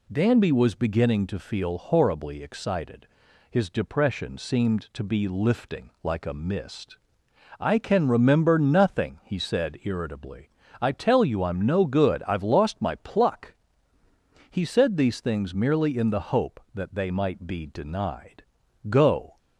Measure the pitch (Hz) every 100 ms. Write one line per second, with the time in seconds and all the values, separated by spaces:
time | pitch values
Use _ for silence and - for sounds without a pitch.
0 | _ 107 202 247 196 127 120 95 117 104
1 | 120 107 95 98 - 104 87 87 - 165
2 | 123 80 73 71 71 - - 90 73 -
3 | _ _ _ _ _ 123 101 113 101 143
4 | 143 - 65 65 - 123 117 110 - -
5 | 98 107 101 92 110 113 - 73 - _
6 | 82 82 80 73 85 98 - - - -
7 | _ _ _ _ _ - 131 226 - 196
8 | 143 117 123 151 160 165 139 165 196 -
9 | 78 69 _ 95 - 98 80 76 101 92
10 | 80 76 67 64 - _ _ - 123 143
11 | - 262 180 101 90 87 107 175 170 139
12 | 139 76 - 101 101 147 214 - 90 76
13 | - 196 208 - - _ _ _ _ _
14 | _ _ _ _ _ - 170 - 269 175
15 | 127 - - 107 95 95 123 156 156 120
16 | 113 104 - 127 80 - _ 98 90 98
17 | 95 92 98 90 85 90 76 - 73 90
18 | 98 62 - - _ _ _ _ 107 117
19 | 147 78 - _ _